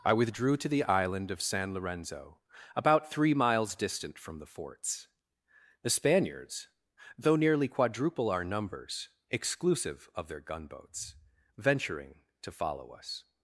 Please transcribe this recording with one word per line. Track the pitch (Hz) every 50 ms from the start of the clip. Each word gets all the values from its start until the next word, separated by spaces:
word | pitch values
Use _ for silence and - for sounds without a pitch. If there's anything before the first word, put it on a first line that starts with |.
| -
I | - 110
withdrew | 113 120 117 104 - 123 135 143
to | 143 - 151
the | 147 143 -
island | - 95 95 92 92 95 95 95 92
of | 95 -
San | - - - 98 95 98 95
Lorenzo, | 95 92 92 90 87 82 - 78 71 69 71 80 _ _ _ - - - - -
about | - 131 151 156 156 156 -
three | - 147 151 156 147
miles | 143 127 120 117 113 110 101 -
distant | - 104 92 - - - 76 -
from | - - - 80 78
the | 76
forts; | - - - 82 69 65 _ - - - - - _ _ _ _ _ _ _ _ _ _ - _ _ _ _ -
the | 120
Spaniards, | - - - 139 165 196 135 82 69 65 64 - - - - _ _ _ _ _ _ _ - - -
though | - 131 156 160
nearly | 156 156 156 156 147 143
quadruple | 127 - - 127 117 107 113 135 170 - - 120 107
our | 92 90 87
numbers, | 90 101 107 107 95 - 67 62 - - - - - _ _ _ _
exclusive | - 120 - - - - 165 180 170 - - 82 71 67 - - _
of | - 85
their | 78 80 76
gunboats, | 71 - 80 80 78 71 69 67 - _ - - - - - - - _ _ _ _ _ _
venturing | - 107 139 143 135 - - 87 73 69 67 - - _ _ _ _
to | - 98
follow | 90 - 87 78 73 67 64 60
us. | - - - - - - _ _ _ _